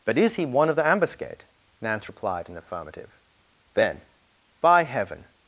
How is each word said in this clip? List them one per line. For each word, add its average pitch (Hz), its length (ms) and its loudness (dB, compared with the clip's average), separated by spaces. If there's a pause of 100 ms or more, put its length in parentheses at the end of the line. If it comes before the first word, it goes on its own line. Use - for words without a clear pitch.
But 113 120 0
is 220 180 2
he 175 100 -2
one 143 240 2
of 156 60 0
the 151 100 0
ambuscade?" 165 600 -2 (360)
Nance 110 280 -6
replied 90 420 -6
in 90 80 -16
affirmative. - 640 -14 (560)
"Then, 95 280 0 (580)
by 175 220 6
Heaven! 104 420 -6 (220)